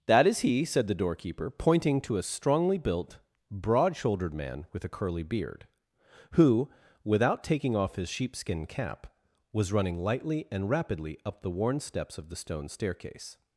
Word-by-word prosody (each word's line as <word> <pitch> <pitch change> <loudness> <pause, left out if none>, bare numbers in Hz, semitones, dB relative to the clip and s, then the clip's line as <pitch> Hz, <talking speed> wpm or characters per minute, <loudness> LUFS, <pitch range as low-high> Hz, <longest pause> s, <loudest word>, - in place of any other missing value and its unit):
That - - +9
is 215 +3 +4
he," 130 +6 +3
said 145 -8 +2
the 105 - 0
doorkeeper, 90 -5 -4
pointing 160 -4 +3
to 115 -5 -2
a 90 - -2
strongly 165 - +2
built, 90 - -3 0.3
broad 115 - +3
shouldered 90 - -1
man 75 -1 -7
with - - -8
a - - -6
curly 85 -3 -4
beard, 80 - -5 0.6
who, 135 -4 +6 0.3
without 105 +5 +3
taking 140 -7 +1
off 95 -2 0
his 90 -3 -4
sheepskin 115 -10 -4
cap, - - -8 0.4
was 105 -2 0
running 95 -5 +1
lightly 130 - -2
and 100 +1 -3
rapidly 100 - -2
up - - -8
the 95 - -4
worn 115 +10 0
steps - - -7
of 80 - -12
the 85 - -11
stone 75 -5 -7
staircase. - - -7
105 Hz, 170 wpm, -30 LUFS, 90-140 Hz, 0.6 s, That